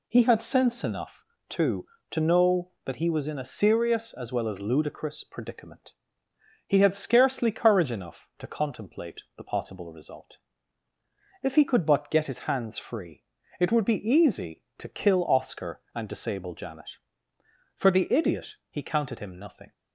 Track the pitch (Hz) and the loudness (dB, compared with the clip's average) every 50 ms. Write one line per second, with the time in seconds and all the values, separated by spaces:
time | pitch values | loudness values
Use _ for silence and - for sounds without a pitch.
0 | _ _ - 247 226 247 226 208 - - - 254 262 - - - - 120 101 92 | _ _ 4 4 6 6 4 2 2 0 2 2 2 2 2 0 0 -2 -2 -4
1 | 82 - - - _ _ _ _ _ _ - - 160 135 104 92 - _ _ _ | -8 -10 -12 -20 _ _ _ _ _ _ -2 0 0 0 0 -2 -6 _ _ _
2 | _ _ - 160 156 160 170 180 180 180 180 180 175 _ _ _ _ - 127 - | _ _ -4 0 2 4 4 4 4 4 2 0 -2 _ _ _ _ -8 -4 -2
3 | 160 170 160 156 135 147 151 139 127 - - - 208 208 220 233 233 233 233 220 | -2 0 0 0 -2 -2 -6 -6 -8 -8 -2 2 2 2 4 2 2 0 0 -2
4 | - - - - 127 117 127 120 117 110 101 95 101 107 123 147 151 147 - - | -2 -8 -8 -8 -8 -4 -2 -2 -2 -2 -4 -4 -2 0 0 2 0 -2 -6 -6
5 | - 147 - - - _ - - 113 - - - - 82 - _ _ - _ _ | -8 -6 -6 -8 -10 _ -10 -10 -10 -8 -10 -12 -16 -18 -18 _ _ -20 _ _
6 | _ _ _ _ _ _ _ _ _ _ _ _ _ _ 196 196 202 196 - - | _ _ _ _ _ _ _ _ _ _ _ _ _ _ 2 4 4 4 2 0
7 | - - - 240 262 269 - - 240 226 220 - - 226 208 190 160 120 120 101 | 0 4 6 6 6 4 2 0 -2 -2 -2 4 4 4 6 6 2 0 -2 -6
8 | 92 85 - - _ _ _ _ - - - - 151 147 - - 107 87 - - | -6 -10 -12 -16 _ _ _ _ -12 -12 -4 -4 -4 -4 -4 -10 -12 -12 -10 -10
9 | 87 85 - - - _ _ - 110 - - 101 - - 95 90 87 85 80 80 | -10 -10 -10 -14 -20 _ _ -18 -10 -4 -4 -4 -4 -6 -10 -10 -10 -12 -12 -14
10 | 76 - 80 80 78 _ - _ _ _ _ _ _ _ _ _ _ _ _ _ | -14 -14 -16 -16 -16 _ -20 _ _ _ _ _ _ _ _ _ _ _ _ _
11 | _ _ _ _ _ _ _ _ - 269 - 302 285 - - 214 151 147 147 - | _ _ _ _ _ _ _ _ -4 2 4 4 4 4 4 2 6 4 4 2
12 | - - - 156 147 - 127 - - - - 127 117 110 - - - - 123 107 | 2 0 0 0 0 0 -6 -6 -4 -2 -2 -2 -2 -4 -6 -8 -8 -8 -8 -8
13 | 90 85 76 _ _ _ _ _ _ _ - _ 175 175 226 233 202 - 220 - | -8 -10 -16 _ _ _ _ _ _ _ -2 _ 0 2 2 2 2 2 0 0
14 | - 214 262 320 339 262 175 - 92 82 80 _ _ _ _ - - - _ - | 0 2 4 4 4 4 2 0 -6 -8 -10 _ _ _ _ -12 -12 -12 _ 0
15 | - 104 95 90 175 - 139 131 - - - - - 85 82 _ _ _ _ 120 | 2 2 4 4 2 2 2 2 2 -2 -8 -6 -8 -8 -8 _ _ _ _ -8
16 | 110 95 104 - - 117 101 98 90 90 85 - 95 82 80 78 - - - _ | -6 -4 -4 -4 -2 -2 -4 -4 -6 -8 -8 -8 -10 -10 -10 -12 -14 -16 -18 _
17 | _ _ _ _ _ _ _ _ _ _ _ _ _ _ _ _ - 190 175 190 | _ _ _ _ _ _ _ _ _ _ _ _ _ _ _ _ 2 4 4 4
18 | 185 - 226 311 330 226 113 92 - - - _ _ _ _ 147 139 - - 151 | 2 2 2 2 2 2 -2 -2 -6 -12 -18 _ _ _ _ -10 -8 -2 -2 -2
19 | 147 - 120 - 107 95 90 90 101 104 - - - - _ _ _ _ | -2 -2 -8 -8 -8 -10 -10 -12 -12 -14 -14 -16 -20 -20 _ _ _ _